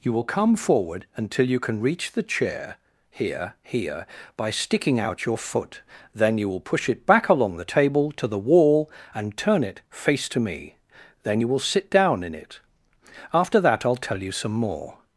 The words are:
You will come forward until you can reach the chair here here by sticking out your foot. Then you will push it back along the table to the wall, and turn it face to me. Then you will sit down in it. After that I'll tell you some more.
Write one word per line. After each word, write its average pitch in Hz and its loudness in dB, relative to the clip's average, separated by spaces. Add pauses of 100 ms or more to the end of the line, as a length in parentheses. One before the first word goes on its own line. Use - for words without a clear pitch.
You 123 0
will 117 0
come 220 2
forward 95 0 (100)
until 113 0
you 127 0
can 110 -4
reach 143 -4
the 226 -2
chair - -4 (340)
here 87 -6
here 85 -6 (280)
by 110 -4
sticking 135 0
out 95 -4
your 113 -2
foot. - -6 (340)
Then 110 2
you 104 0
will 92 -4
push - -2
it - -4
back 220 4
along 117 2
the 90 -10
table 143 2
to - -6
the 104 -4
wall, 151 4 (240)
and 104 -6
turn 208 2
it 98 -6
face - -2
to 127 -2
me. 80 -4 (480)
Then 110 0
you 117 0
will 131 0
sit - -2
down 170 4
in 82 -8
it. - -18 (760)
After 180 4
that 120 4
I'll 123 0
tell 98 -4
you 95 -6
some 104 -4
more. 95 -4 (160)